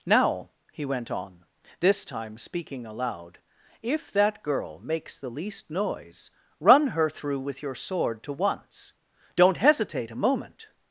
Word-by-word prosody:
"Now," - - +3 0.2
he 150 - -6
went 130 -4 -4
on, 90 -2 -7 0.3
this 200 +3 +6
time 110 -1 -6
speaking 135 0 -5
aloud, 110 -7 -6 0.4
"if 290 +8 -3
that 205 +1 +2
girl 145 -2 -3
makes 160 0 -3
the 135 - -7
least 175 - -3
noise, 165 - -4 0.3
run 250 - +8
her 160 -9 +1
through 145 -2 -4
with 135 0 -6
your 140 -3 -5
sword 120 - 0
to 145 - -6
once. - - -2 0.4
Don't 180 +1 +6
hesitate 220 - +3
a - - -12
moment." 275 - -2
150 Hz, 150 wpm, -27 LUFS, 120-200 Hz, 0.4 s, run